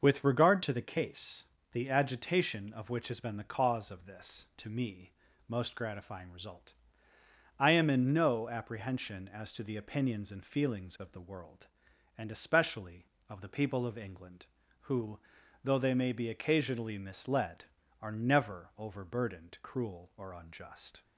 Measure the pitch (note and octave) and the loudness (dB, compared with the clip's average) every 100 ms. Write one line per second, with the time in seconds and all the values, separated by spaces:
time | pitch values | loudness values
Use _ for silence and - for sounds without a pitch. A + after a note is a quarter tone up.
0 | C#3+ C#3 C#3 B2+ E3+ G3 E3 A#2+ - - | 6 6 2 8 8 8 2 -2 -2 -2
1 | B2+ - - - - _ _ A#2+ C3+ C3+ | -2 -4 -6 -8 -14 _ _ -4 2 2
2 | C3 B2 - F3+ - G#2 G2+ G#2+ G#2+ A#2+ | 2 -2 0 0 2 -4 -8 -10 -4 -4
3 | - A#2 A#2+ G#2 G2+ - B2+ A#2 G#2 F#2 | -4 -6 -6 -8 -6 2 2 2 -4 -14
4 | F2+ F#2 - - - - A2 A2+ A#2+ F#2 | -16 -16 -10 -10 -12 -14 -8 -4 -4 -6
5 | F#2 _ _ _ - A#2 A#2 - A#2 G2+ | -20 _ _ _ -4 -2 -2 -4 -6 -6
6 | - G2 F2+ F2 G2+ F2 - _ _ _ | -10 -12 -12 -12 -14 -14 -20 _ _ _
7 | _ _ _ - _ - C#3 E3 D#3 C3 | _ _ _ -20 _ 4 6 8 6 6
8 | B2+ D#3 D#3+ A#2 A2+ A#2 - A2+ G#2 B2+ | 4 6 4 2 -2 -6 -6 -6 -2 -4
9 | - G2 F#2+ G#2+ G#2+ - A2 G#2+ G2+ C#3+ | -4 -8 -10 -10 -10 -8 -6 -6 -4 0
10 | C3 G#2+ G2+ G2 - D3 C#3+ G#2 F#2 - | 0 0 -6 -10 -4 0 0 0 -8 -12
11 | F#2+ F#2+ F2 F#2+ D#2+ - - _ _ _ | -12 -12 -12 -12 -14 -20 -20 _ _ _
12 | _ - A2 A#2 - D#3+ D#3+ A2+ F#2 F2+ | _ -12 -8 -8 4 4 4 -4 -12 -18
13 | _ _ _ G2+ G2+ - C#3+ C3 B2 A2 | _ _ _ -14 -8 0 2 2 -2 -4
14 | G2+ F#2 F2+ F2+ - _ _ _ - B2+ | -12 -12 -16 -18 -20 _ _ _ -2 0
15 | A2 G#2 _ - - _ C3 C3+ C3 B2+ | 0 -8 _ -20 -20 _ 2 4 4 4
16 | B2+ A#2 A#2 A2 - D#3 C3 A#2+ A2 G#2 | 2 0 -4 -2 2 2 4 -2 -2 -6
17 | G2 - - C3+ F#2 E2 - _ _ _ | -8 -8 0 0 0 -6 -20 _ _ _
18 | A2 A2 A#2+ C#3+ G#2+ F#2 D#2+ - G#2+ G2 | -8 -2 4 4 4 -10 -14 -10 -10 -8
19 | F2+ A#2+ A#2+ E2+ E2 - - C3 A2+ F2 | -4 -2 -2 -4 -16 -18 -6 -4 -4 -8
20 | E2+ - F#2+ F2 E2 E2 E2 - - - | -16 -14 -12 -12 -14 -14 -14 -12 -14 -14
21 | _ | _